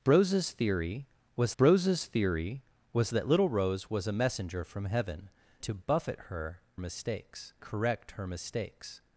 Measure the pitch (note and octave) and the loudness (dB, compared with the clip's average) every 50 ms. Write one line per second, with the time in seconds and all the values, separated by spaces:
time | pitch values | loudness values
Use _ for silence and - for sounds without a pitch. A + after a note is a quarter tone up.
0 | _ - D3 F3+ G3+ F3+ G3 F#3+ E3 - - - A#2 G#2 F#2+ F2 E2 E2+ G2 C3+ | _ 8 6 6 6 4 2 0 0 -2 -2 -2 0 0 0 0 -2 -4 -6 -8
1 | C#3 _ _ _ _ _ _ - A#2+ A#2 - - B2+ D3 F#3 G3 F3 F#3+ F#3 E3 | -10 _ _ _ _ _ _ 0 0 0 4 6 8 8 8 6 4 0 0 0
2 | - - - A#2 G2+ F#2 F2 D#2+ E2 F#2 B2 C#3 - _ _ _ _ _ - A#2 | -4 -4 0 0 2 2 0 0 -2 -4 -8 -10 -14 _ _ _ _ _ 0 0
3 | A2+ - A#2 A2 - A#2 D3+ F#3 G3+ E3+ A#2 G2+ F#2+ F#2+ F#2+ F#2 - - A2 G2+ | 0 2 0 -2 2 4 4 4 4 2 2 2 2 2 0 -2 -4 -4 -4 -4
4 | F#2 A2 G2+ G#2+ B2 B2+ - - G2 E2+ F#2 F2+ E2 - - G2+ G2+ G2 G#2 A#2+ | -2 -2 -2 0 0 -2 -2 -4 -8 -6 -6 -6 -8 -6 -8 -8 -4 -2 -2 -2
5 | A2+ - D#2 E2+ G2 F#2+ _ _ _ _ _ _ - - G#2+ F#2+ - - D3 E3 | -2 -2 -8 -10 -12 -18 _ _ _ _ _ _ -8 -8 -8 -6 -2 0 0 0
6 | - - - - - - F#2+ E2+ D#2+ D#2+ E2+ - _ _ _ - F2+ F2 - - | 0 -4 -10 -10 -10 -10 -8 -6 -6 -6 -8 -12 _ _ _ -10 -8 -8 -8 -8
7 | - A#2+ A2 F2+ - _ - - - - _ _ - - - G#2 A2 A#2+ A#2 - | -6 -6 -6 -8 -10 _ -18 -18 -18 -18 _ _ -14 -8 -4 -2 0 0 -2 -4
8 | - - - - G2 F#2 F2 F2 - - - A#2+ G2 - - _ - - - - | -8 -16 -10 -8 -6 -6 -6 -8 -10 -8 -6 -6 -6 -8 -12 _ -18 -18 -18 -20
9 | _ _ _ | _ _ _